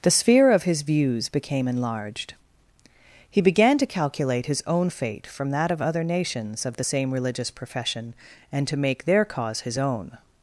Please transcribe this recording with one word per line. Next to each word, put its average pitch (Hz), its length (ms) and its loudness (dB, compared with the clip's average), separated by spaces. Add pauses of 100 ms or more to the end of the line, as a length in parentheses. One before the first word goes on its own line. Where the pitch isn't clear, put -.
The 175 80 4
sphere 262 380 6
of 202 140 4
his 165 180 0
views 143 480 0
became 139 380 -2
enlarged. 113 680 -4 (960)
He - 100 2
began 214 380 6
to 269 80 2
calculate 135 600 -2
his 143 180 -2
own 175 240 0
fate - 380 -6
from 139 240 -6
that 156 180 0
of 170 100 -2
other 160 240 0
nations 143 640 -4
of 123 120 -6
the 131 60 -4
same 135 300 -2
religious 127 400 -4
profession, 117 640 -8 (380)
and 139 160 -2
to 147 80 -4
make 135 300 -2
their 202 180 4
cause 113 380 -6
his 120 140 -6
own. 131 400 -4 (260)